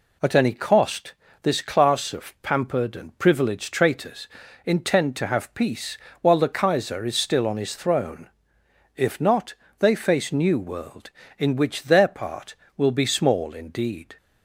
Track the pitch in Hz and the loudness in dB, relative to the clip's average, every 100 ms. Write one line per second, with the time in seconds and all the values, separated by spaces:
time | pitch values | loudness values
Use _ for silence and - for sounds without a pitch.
0 | _ _ 139 143 127 120 - 208 - - | _ _ 2 4 4 -2 2 4 4 -4
1 | - _ _ _ - 131 - - 143 139 | -14 _ _ _ -2 -2 -2 4 4 2
2 | - 95 - _ - 139 131 127 120 - | -4 -10 -14 _ -4 -2 -2 -4 -4 -8
3 | 80 _ 180 143 123 101 - - 170 131 | -18 _ 2 2 0 -2 -8 2 2 0
4 | 85 - - - - - - 170 - 190 | -12 -18 -20 -20 -20 -12 -4 -2 2 2
5 | 147 131 110 120 - - 233 117 - - | 2 -4 -2 -2 -4 -4 -4 -4 -10 -14
6 | - - 175 170 156 - 190 156 - 92 | -20 0 4 4 2 0 0 0 -4 -6
7 | 117 - - 143 113 107 104 - 175 160 | -4 -4 0 0 0 -2 -6 -6 0 0
8 | 87 82 - _ _ _ _ _ _ - | -2 -12 -20 _ _ _ _ _ _ -4
9 | 127 - 170 233 - - _ _ 202 214 | -4 0 0 0 -4 -20 _ _ 0 2
10 | - 156 - 143 180 143 87 90 80 - | 0 0 0 0 2 0 -4 -10 -10 -18
11 | - _ - - 139 131 143 - 127 170 | -20 _ -20 -4 -2 0 -2 -2 4 4
12 | 202 - 80 80 - - _ - 139 127 | 4 0 -10 -10 -16 -20 _ 0 0 2
13 | 131 - 147 101 78 80 82 95 117 87 | -2 2 2 2 -2 -10 -12 -6 -6 -6
14 | - - _ _ | -16 -20 _ _